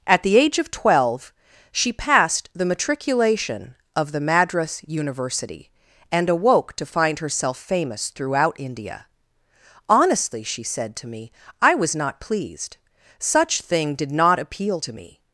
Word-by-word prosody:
At 185 -1 +5
the 200 +3 +5
age 300 +5 +5
of 325 - -3
twelve - - +1 0.4
she 245 -2 +1
passed 230 - +3
the 185 +1 -3
Matriculation 220 - -1 0.2
of 155 -1 -2
the 150 - -3
Madras 165 +1 +1
University, 135 -5 -6 0.4
and 170 +1 +1
awoke 205 +10 +3
to 155 - -6
find 160 -1 0
herself 140 -4 -3
famous 160 - -4
throughout 140 +3 -1
India. 120 -7 -11 0.8
'Honestly,' 110 -2 +3
she 115 +1 -6
said 115 -1 -6
to 120 - -10
me, 115 0 -13 0.3
'I - - +7
was 160 -1 0
not 145 -3 -4
pleased; 215 -1 -7 0.4
such 325 +1 +2
thing 155 -4 -2
did 145 -1 -5
not 170 +4 +4
appeal 195 -4 -5
to 125 -6 -7
me.' 90 -7 -19
160 Hz, 145 wpm, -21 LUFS, 135-185 Hz, 0.8 s, I